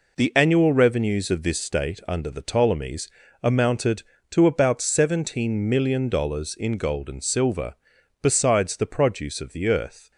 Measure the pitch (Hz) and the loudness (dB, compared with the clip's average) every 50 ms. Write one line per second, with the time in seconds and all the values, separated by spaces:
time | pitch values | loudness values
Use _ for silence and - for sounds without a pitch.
0 | _ _ _ - 233 - - 139 147 160 165 165 165 160 143 131 127 120 117 120 | _ _ _ 0 0 2 4 4 4 6 6 4 4 4 6 6 4 4 4 2
1 | 113 107 101 101 95 - 95 82 80 87 78 - - - - 78 71 73 90 - | 0 0 0 0 0 0 -2 0 0 -2 -2 -2 -6 -4 -2 -2 -2 -2 -6 -8
2 | - - 90 85 73 76 65 69 - - - 117 120 117 92 76 67 64 64 - | -6 -6 -4 -4 -4 -6 -8 -8 -10 -4 0 2 2 2 2 -2 -4 -8 -10 -10
3 | - - _ _ - _ _ _ - 123 123 123 123 120 120 117 - - 113 - | -12 -14 _ _ -20 _ _ _ -2 0 2 2 2 0 0 0 0 -2 -2 -2
4 | - _ _ _ _ _ - 170 170 165 - - 139 127 120 - - - - - | -6 _ _ _ _ _ 2 4 4 4 4 4 2 2 2 -2 -4 -2 0 0
5 | 151 151 170 170 151 - - 120 117 117 110 104 104 107 123 131 135 131 131 131 | 2 2 0 -4 -4 -4 -4 -4 -2 -2 0 0 0 0 0 0 0 0 0 -2
6 | 131 123 - 76 73 73 73 76 78 - - - - 113 117 101 - 76 73 71 | -2 -2 -2 -2 -2 -2 -4 -6 -8 -10 -8 -6 -4 -4 -4 -2 -2 -4 -4 -4
7 | 69 65 65 69 - - - 123 131 127 104 85 58 60 - _ _ _ _ _ | -6 -10 -12 -8 -8 -4 -2 0 0 0 -2 -4 -8 -8 -12 _ _ _ _ _
8 | _ _ _ _ - 139 - - - 131 113 104 98 - - - 110 - - - | _ _ _ _ -2 0 0 2 2 2 2 2 2 -2 -4 -6 -6 -6 0 0
9 | 143 127 98 - 78 71 - - 76 64 - 80 92 110 110 78 60 - - - | 0 0 0 -4 -10 -10 -8 -10 -12 -10 -8 -4 0 0 0 0 -2 -6 -14 -20
10 | _ _ _ | _ _ _